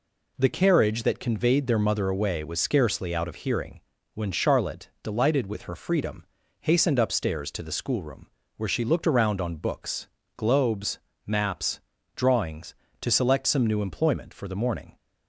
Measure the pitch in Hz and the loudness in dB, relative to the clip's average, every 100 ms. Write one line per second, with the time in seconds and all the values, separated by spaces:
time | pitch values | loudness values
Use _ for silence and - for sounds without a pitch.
0 | _ _ _ - 127 - 196 170 107 110 | _ _ _ 0 0 4 4 6 4 2
1 | 117 - 123 107 120 135 123 110 104 104 | -2 -2 -2 2 2 2 2 2 2 2
2 | 95 95 104 82 78 82 - 147 117 - | 0 0 0 0 -4 -4 0 2 2 0
3 | 90 85 82 - 135 107 65 - _ _ | -2 -2 -4 -4 -2 -2 -4 -12 _ _
4 | _ - 104 - 156 135 87 80 - _ | _ -6 -4 0 2 2 0 -6 -16 _
5 | - 107 139 151 101 113 - 87 - 170 | -6 0 2 0 -2 -8 -8 -10 -2 -2
6 | 82 64 - _ _ _ - 170 - 127 | -2 -8 -20 _ _ _ 0 2 4 2
7 | 113 - 113 80 73 - 80 - - 113 | 2 0 -2 -2 -4 -8 -6 -6 -2 -4
8 | 78 69 - _ _ - 107 - 117 170 | -4 -12 -18 _ _ -6 -4 -2 0 2
9 | 170 127 110 98 87 82 101 - - - | 2 2 2 2 -2 -2 -4 -4 -8 -10
10 | - _ _ - 110 139 127 104 98 - | -12 _ _ -4 0 2 2 -2 -6 -10
11 | _ _ - 104 104 90 - - _ _ | _ _ -4 -2 -2 -4 -6 -8 _ _
12 | _ - 127 123 85 78 80 - _ _ | _ 0 2 2 0 -6 -14 -20 _ _
13 | 120 - 127 135 - 139 113 107 101 - | -4 0 2 2 0 0 2 0 -2 0
14 | 160 95 - - 95 95 120 92 - _ | 0 0 -6 -12 -8 -4 -2 -4 -10 _
15 | _ _ | _ _